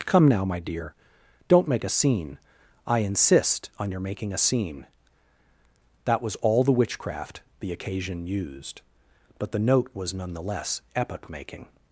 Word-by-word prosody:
"Come 180 -5 +7
now, 110 -9 +4
my 90 -2 -3
dear; 85 -2 -8 0.5
don't 180 -1 +7
make 125 -6 0
a - - -3
scene 95 - +1 0.5
I 120 0 +2
insist 100 -3 +4
on 100 -2 -4
your 95 - -7
making 100 +2 -6
a 95 - -7
scene!" 85 - +1 1.2
That 115 0 +1
was 110 -3 -4
all 115 +3 +3
the 135 - +4
witchcraft 125 -3 -3 0.2
the 90 - -6
occasion 90 0 -6
used, 85 -8 -7 0.6
but - - -6
the - - -2
note 125 +3 +3
was 95 -1 -5
none 90 -2 -8
the 85 - -9
less 105 +3 -4
epoch - - -4
making. - - -13
100 Hz, 160 wpm, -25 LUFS, 90-120 Hz, 1.2 s, Come